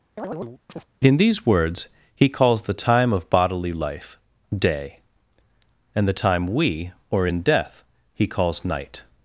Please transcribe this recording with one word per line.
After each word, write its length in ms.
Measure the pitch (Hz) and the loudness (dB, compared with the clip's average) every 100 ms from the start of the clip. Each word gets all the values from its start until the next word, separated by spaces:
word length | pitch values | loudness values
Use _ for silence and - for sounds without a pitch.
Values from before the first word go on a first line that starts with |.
| _ - 190 156 117 127 - - - _ | _ -14 -12 -10 -12 -16 -18 -18 -18 _
In 140 | 135 143 | 2 4
these 280 | 220 214 | 2 2
words 440 | - 92 80 85 - _ _ | 2 2 2 -4 -10 _ _
He 140 | _ 139 | _ 0
calls 320 | - 123 113 | 4 2 2
the 180 | - 101 | -2 -4
time 320 | - 120 123 | 2 2 2
of 180 | 98 - | 0 2
bodily 440 | 92 90 92 87 | 2 2 -2 -4
life, 440 | 82 76 73 - - _ _ _ 98 | -4 -6 -8 -16 -20 _ _ _ 0
day; 440 | 95 73 71 - _ _ _ _ _ _ _ _ _ | 0 0 -8 -16 _ _ _ _ _ _ _ _ _
and 140 | 107 101 | -2 0
the 140 | 95 | 0
time 260 | 101 90 90 | 0 0 -2
we 460 | 117 160 80 90 - _ | -2 -2 -4 -8 -14 _
or 160 | 101 | -2
in 160 | 90 87 | 0 0
death, 420 | 90 143 - - _ _ _ | 2 0 -2 -14 _ _ _
He 140 | - 104 | -4 -2
calls 360 | - 87 82 | 0 -2 -2
night. 420 | 92 73 69 - - _ | -4 -6 -8 -16 -16 _